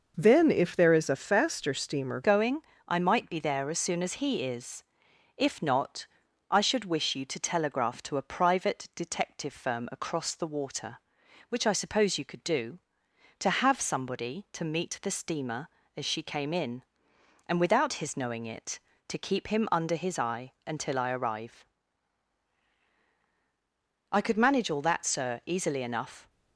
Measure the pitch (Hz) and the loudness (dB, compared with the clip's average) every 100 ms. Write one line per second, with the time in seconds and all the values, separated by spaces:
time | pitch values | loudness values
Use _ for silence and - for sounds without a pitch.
0 | _ - 208 294 320 - 170 - 170 160 | _ 4 8 10 8 6 2 6 8 8
1 | 156 135 - 202 226 - 147 135 - 143 | 4 -2 2 2 2 -2 -4 -4 -4 -4
2 | 135 123 208 208 226 294 _ _ - 175 | -2 0 4 4 2 -2 _ _ -4 0
3 | 180 - - 165 151 139 139 165 - 175 | 4 2 0 -4 -2 -2 -2 -2 -2 -2
4 | 180 - 277 208 131 120 - - _ _ | -2 -4 -2 -2 -2 -6 -10 -16 _ _
5 | _ _ _ - 294 - 156 127 135 - | _ _ _ -2 -2 0 0 0 0 -10
6 | - _ _ _ _ 196 202 262 202 160 | -16 _ _ _ _ 2 2 0 -2 -2
7 | - 135 135 165 - 175 151 135 117 - | -2 -4 -8 -8 -2 0 0 0 -2 -2
8 | - 139 - - 180 185 202 - - - | -6 -6 -6 2 2 4 0 -4 -12 -10
9 | 170 - - - 143 - 131 117 120 131 | -8 -4 -4 -4 -12 -6 -4 -4 -6 -8
10 | - 165 - - 165 147 135 - 110 131 | -4 -4 -4 -6 -6 -4 -6 -8 -12 -14
11 | _ _ _ - - 240 226 180 - 208 | _ _ _ -20 -8 0 2 0 0 2
12 | 202 - 139 120 - 151 113 175 _ _ | 2 0 -6 -10 -2 -2 -2 -10 _ _
13 | _ _ _ _ 196 - 262 262 - 139 | _ _ _ _ 0 4 2 2 0 -2
14 | 127 127 120 160 - - 165 160 170 - | -4 -6 -6 -8 -12 -6 -4 -2 -4 -6
15 | 196 - - 160 127 117 156 _ _ - | -6 -6 -4 -4 -4 -6 -10 _ _ -8
16 | 139 - - 151 143 175 127 123 _ _ | -4 -4 -4 -4 -2 -2 -2 -6 _ _
17 | _ _ _ _ - 175 170 226 294 - | _ _ _ _ -2 2 4 4 2 -2
18 | 156 - 123 117 113 110 - - _ _ | -6 -4 -6 -6 -8 -10 -10 -12 _ _
19 | - - - 196 - 214 220 170 165 170 | -10 -10 -2 -4 0 -2 2 0 0 -2
20 | 185 170 120 117 127 _ - 156 - 135 | -2 -2 -4 -4 -10 _ -10 -6 -4 -2
21 | 123 127 123 107 117 - _ _ _ _ | -2 -2 -4 -4 -10 -16 _ _ _ _
22 | _ _ _ _ _ _ _ _ _ _ | _ _ _ _ _ _ _ _ _ _
23 | _ _ _ _ _ _ _ _ _ _ | _ _ _ _ _ _ _ _ _ _
24 | _ 202 - 208 254 277 202 147 156 170 | _ 0 2 2 4 2 0 0 0 0
25 | - - 127 117 - 180 170 139 123 117 | -2 -2 -4 -4 -4 -2 -2 -2 -2 -4
26 | 123 - - _ _ | -6 -14 -20 _ _